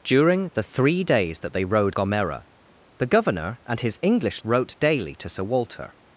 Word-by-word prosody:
During 175 +8 +4
the 110 - 0
three 145 - +1
days 90 - +2
that - - -9
they 95 - -1
rode 100 0 +1
Gomera, 100 -7 -2 0.5
the - - 0
Governor 100 +10 +1
and 120 -1 -4
his 115 -3 -1
English 220 +6 +1
wrote 120 +2 -1
daily 150 - +1
to - - -11
Sir 95 - -4
Walter. 120 +2 -4
120 Hz, 175 wpm, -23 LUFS, 100-150 Hz, 0.5 s, During